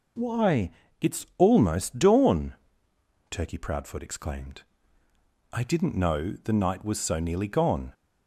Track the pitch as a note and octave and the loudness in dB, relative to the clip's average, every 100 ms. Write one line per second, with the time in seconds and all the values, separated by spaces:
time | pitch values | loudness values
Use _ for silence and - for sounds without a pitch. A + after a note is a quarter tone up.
0 | _ - A#3+ A#3 G#3+ C#3 F2 _ _ _ | _ -8 -6 2 2 2 0 _ _ _
1 | E3 - - - F#3 A#3+ F#2+ E2 - B2 | -4 -4 -14 4 6 6 4 2 -4 2
2 | F3+ A#3+ B3+ E2+ C#2+ - _ _ _ _ | 4 6 4 2 -2 -12 _ _ _ _
3 | _ _ _ - E2 D#2+ - D2 - D2 | _ _ _ -8 -6 -6 -6 -6 -6 -14
4 | C#2 - - C#2 C2+ - _ _ _ _ | -12 -10 -8 -8 -12 -16 _ _ _ _
5 | _ _ _ _ _ A#2 B2 E3 E3+ F#2 | _ _ _ _ _ -8 -2 -2 0 0
6 | F2+ D2+ F2 - - G#2+ F#2 F#2 G#2 G#2+ | 0 0 -4 -6 -2 0 0 -2 -6 -6
7 | - E2 E2+ E2+ G2+ - E3 D#2+ B1+ - | -4 -4 -2 -4 -2 -2 0 -2 -6 -16
8 | _ _ | _ _